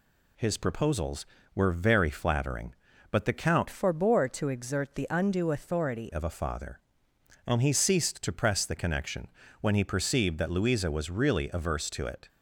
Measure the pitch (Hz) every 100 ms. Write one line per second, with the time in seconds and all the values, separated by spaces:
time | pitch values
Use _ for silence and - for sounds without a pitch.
0 | _ _ _ _ 113 - - - 151 127
1 | 71 73 - - _ - 98 85 104 110
2 | 82 - 85 73 69 58 58 - _ -
3 | - 107 - 120 160 165 - - 196 156
4 | 202 226 127 - 143 127 123 143 139 -
5 | 139 165 196 185 165 147 - 175 151 113
6 | 113 80 80 - 69 60 65 - _ _
7 | _ _ _ - - 120 139 131 - 190
8 | - - - 90 113 98 - 80 90 73
9 | - - - _ - - 107 104 95 95
10 | - 139 95 80 80 87 113 120 90 76
11 | 78 92 143 95 69 87 82 76 - -
12 | 64 - - _